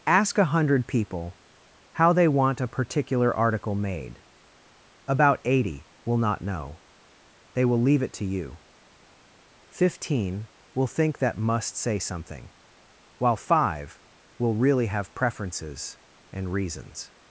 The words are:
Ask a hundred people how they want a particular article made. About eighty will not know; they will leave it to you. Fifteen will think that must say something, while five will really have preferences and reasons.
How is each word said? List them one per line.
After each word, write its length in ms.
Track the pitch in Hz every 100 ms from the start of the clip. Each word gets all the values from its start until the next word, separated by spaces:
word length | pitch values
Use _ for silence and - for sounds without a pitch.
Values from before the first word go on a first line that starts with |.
| -
Ask 300 | 180 214 -
a 80 |
hundred 420 | 170 165 151 135 123
people 500 | 123 104 90 85 - - _ _ _ _
how 180 | - 165
they 160 | 175 165
want 320 | 139 131 135
a 80 | 123
particular 680 | - 123 156 127 127 123
article 400 | - 113 110 110
made. 480 | 101 101 85 62 60 - _ _ _ _ _ _ _ -
About 320 | 135 147 -
eighty 440 | - 131 107 69 - _
will 120 | - 120
not 240 | 110 101
know; 400 | 98 90 71 82 _ - _ _ _ _ _
they 120 | 127
will 140 | 123 120
leave 220 | 127 143
it 120 | 127
to 120 | -
you. 340 | 98 95 71 - _ _ _ - _ - _ _ _ _ _
Fifteen 800 | - 180 - - 139 95 95 110 _ _
will 140 | 131 131
think 320 | - 156 147
that 180 | 127 -
must 400 | 113 113 - -
say 220 | 123 104
something, 520 | - 87 - 73 58 _ _ _ _ _ _ _
while 160 | 123
five 680 | 110 - 165 123 76 71 - - _ _ -
will 160 | 120
really 320 | 110 135 131 113
have 260 | 107 95
preferences 840 | - 123 - 98 - 78 69 - - _ _ -
and 200 | 95 92
reasons. 600 | 98 92 76 50 - - _ _